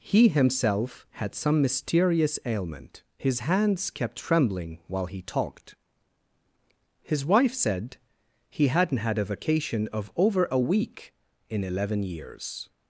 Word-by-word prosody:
He 230 +3 +7
himself 130 - +1
had 105 -3 -6
some 150 0 +2
mysterious 160 +4 +2
ailment, 85 - -6
his 130 -2 0
hands 195 +3 +1
kept - - -5
trembling 95 - 0
while 95 -1 -3
he 95 +1 -9
talked. 90 - -5 1.3
His 145 -3 -2
wife 225 - +5
said 120 - -1 0.5
he 145 - +2
hadn't 150 -2 +2
had 110 0 -2
a 105 - +1
vacation 155 - -1
of 105 -1 -5
over 185 -1 +3
a 130 - +2
week 190 - -1 0.4
in 105 -3 -2
eleven 100 +2 -2
years. 85 -5 -8
130 Hz, 130 wpm, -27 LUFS, 100-165 Hz, 1.3 s, He